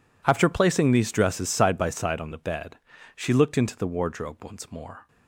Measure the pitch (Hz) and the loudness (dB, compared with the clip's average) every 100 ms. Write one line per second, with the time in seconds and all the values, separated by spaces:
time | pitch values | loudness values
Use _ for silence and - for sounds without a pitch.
0 | _ _ - 135 165 - 190 - 143 123 | _ _ 0 4 2 4 2 4 4 4
1 | 107 - 95 - 92 - 98 90 87 - | 2 2 2 0 -6 2 2 2 -4 -2
2 | 87 80 78 80 - 78 - - _ - | -4 -4 -8 -8 -6 -6 -10 -18 _ -20
3 | - - - 127 147 - 117 - 92 87 | -20 -10 0 2 2 2 -2 -2 -4 -2
4 | 87 - 76 76 85 113 - 80 - 82 | -4 -4 -12 -12 -18 -16 -14 -14 -14 -18
5 | _ _ | _ _